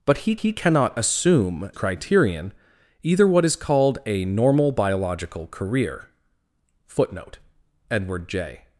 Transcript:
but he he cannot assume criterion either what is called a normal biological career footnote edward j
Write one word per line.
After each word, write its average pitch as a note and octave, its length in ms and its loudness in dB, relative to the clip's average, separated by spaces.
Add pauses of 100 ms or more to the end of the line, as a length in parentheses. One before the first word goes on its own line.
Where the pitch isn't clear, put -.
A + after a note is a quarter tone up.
but C#3+ 140 2
he A3 160 -2
he A3 160 -2
cannot D3+ 460 0
assume G2 720 0
criterion F#2+ 800 -2 (500)
either F3+ 240 4
what F3 180 4
is D#3+ 120 0
called C3+ 480 2
a G2 200 -2
normal C3+ 460 2
biological F#2 760 -4
career G2 640 -4 (760)
footnote - 540 -4 (500)
edward F#2 400 -6
j D#2+ 360 -8 (140)